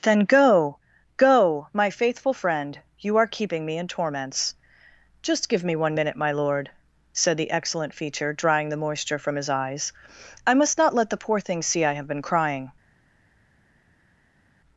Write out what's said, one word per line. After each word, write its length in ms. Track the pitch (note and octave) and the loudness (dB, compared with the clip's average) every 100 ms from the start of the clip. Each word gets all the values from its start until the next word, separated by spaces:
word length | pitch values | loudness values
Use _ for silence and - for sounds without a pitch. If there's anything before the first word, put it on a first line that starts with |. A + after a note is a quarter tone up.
"Then 180 | A3 G#3+ | 4 4
go 580 | G3 C4+ C#4 F#3 D3 - _ _ _ - | 6 6 8 6 2 -6 _ _ _ 2
go 500 | C4 C4 F3+ D3 D3+ | 6 8 6 2 -4
my 180 | G#3 G3+ | -2 -2
faithful 420 | - A#3+ A#3+ - | 0 -2 0 -4
friend; 460 | - F3+ D3+ C#3+ C#3+ _ _ | -2 -2 -2 -6 -12 _ _
you 200 | G3+ A3 | 0 2
are 100 | A3+ | 2
keeping 360 | - G#3 E3 | -2 -6 -4
me 140 | D#3 D#3+ | -4 -6
in 100 | F3+ | -6
torments." 680 | - E3 C#3 C3+ - - - _ _ - _ _ _ | -6 -4 -4 -6 -6 -6 -8 _ _ -20 _ _ _
"Just 260 | - E4 - | -4 -4 -2
give 160 | G#3 | -2
me 120 | F3 | -2
one 200 | D#3+ D#3+ | -2 -2
minute, 220 | D#3 D3+ | 0 -2
my 160 | D3 D3+ | -2 -2
lord," 400 | D3 D3 C#3+ C#3 _ _ _ _ | -2 -2 -2 -6 _ _ _ _
said 240 | - F3+ D#3+ | -2 0 0
the 140 | D#3 | -2
excellent 420 | E3 - E3 D3+ | -4 -4 -6 -8
feature, 400 | - D3+ - D3 | -8 -10 -6 -6
drying 360 | D3+ E3 D3+ D3+ | -2 2 2 0
the 80 | D3+ | -4
moisture 420 | D3+ D3+ - D3 | -4 -6 -6 -4
from 160 | D3 | -4
his 140 | C#3+ C#3 | -4 -2
eyes; 420 | C3+ C3 C#3+ - - - - - - - | -2 -4 -6 -10 -12 -20 -20 -20 -4 2
"I 80 | |
must 220 | C4 D4 - | 2 2 2
not 180 | D#4+ | 2
let 140 | A#3+ G#3+ | 2 -2
the 80 | G3+ | -4
poor 240 | - G#3+ | -2 -4
thing 220 | - E3+ | -2 -4
see 200 | - F3 | -2 0
I 120 | D3+ | 0
have 120 | C#3+ C#3+ | -2 -6
been 140 | C#3+ | -8
crying. 480 | - C#3+ D#3 C3+ C3 - _ _ _ _ _ _ _ _ _ _ _ _ _ _ _ _ _ _ _ | -2 0 0 -4 -8 -16 _ _ _ _ _ _ _ _ _ _ _ _ _ _ _ _ _ _ _